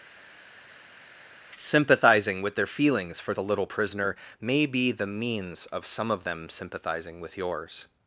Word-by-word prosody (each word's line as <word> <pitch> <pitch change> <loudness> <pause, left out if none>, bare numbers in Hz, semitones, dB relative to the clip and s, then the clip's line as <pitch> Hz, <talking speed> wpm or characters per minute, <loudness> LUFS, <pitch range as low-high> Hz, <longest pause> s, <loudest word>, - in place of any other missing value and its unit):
Sympathizing 105 -9 +6
with 105 - -3
their - - +2
feelings 130 - +1
for - - -3
the - - -3
little 100 +1 -1
prisoner 100 -2 -2 0.2
may 135 +7 +3
be 125 -3 +2
the 100 - -3
means 100 -5 -5
of - - -8
some 110 +1 -3
of 100 -4 -1
them 80 -1 -6
sympathizing 80 +1 -7
with 80 - -13
yours. 90 -2 -6
100 Hz, 140 wpm, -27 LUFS, 90-120 Hz, 0.2 s, Sympathizing